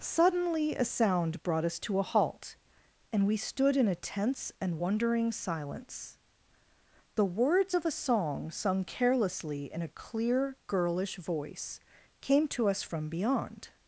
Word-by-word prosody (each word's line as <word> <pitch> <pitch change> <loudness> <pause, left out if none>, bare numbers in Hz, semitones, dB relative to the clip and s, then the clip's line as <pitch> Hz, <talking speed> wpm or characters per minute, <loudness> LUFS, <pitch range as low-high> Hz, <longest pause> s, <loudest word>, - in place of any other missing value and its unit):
Suddenly 340 -3 +3
a - - +1
sound 185 -8 +1
brought 160 -2 0
us 170 0 -1
to 195 -2 0
a - - +5
halt, 190 - 0 0.6
and 200 -2 +3
we 215 +1 +2
stood 275 +6 +2
in 255 -4 +5
a 190 - +2
tense 205 +8 -3
and 175 -4 -2
wondering 230 +7 +1
silence. 165 - -6 1.0
The 210 - +4
words 310 - +2
of 355 -2 +1
a 330 - +2
song, 190 - 0
sung 190 +2 0
carelessly 185 - 0
in 165 - -4
a 165 - -4
clear, 250 - -1
girlish 185 +1 0
voice, 160 -4 -5 0.4
came 285 +3 +4
to 235 -6 +1
us 195 0 +1
from 155 -2 -5
beyond. 195 +12 -2
205 Hz, 145 wpm, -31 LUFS, 175-255 Hz, 1.0 s, a